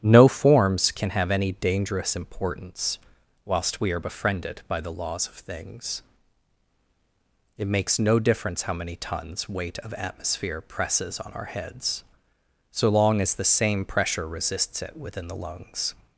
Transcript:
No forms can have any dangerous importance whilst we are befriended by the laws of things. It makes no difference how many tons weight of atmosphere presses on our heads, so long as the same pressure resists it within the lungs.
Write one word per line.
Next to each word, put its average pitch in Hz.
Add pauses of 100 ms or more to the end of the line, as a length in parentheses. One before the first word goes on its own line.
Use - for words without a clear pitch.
No 117
forms 107
can 101
have 92
any 98
dangerous 95
importance - (480)
whilst 92
we 101
are 87
befriended 85
by 85
the 85
laws 82
of -
things. 95 (1500)
It 104
makes 98
no 113
difference 107
how 95
many 87
tons 85
weight 90
of 110
atmosphere -
presses -
on -
our -
heads, - (680)
so -
long 107
as 92
the 98
same 101
pressure 92
resists -
it -
within 98
the 90
lungs. 87 (220)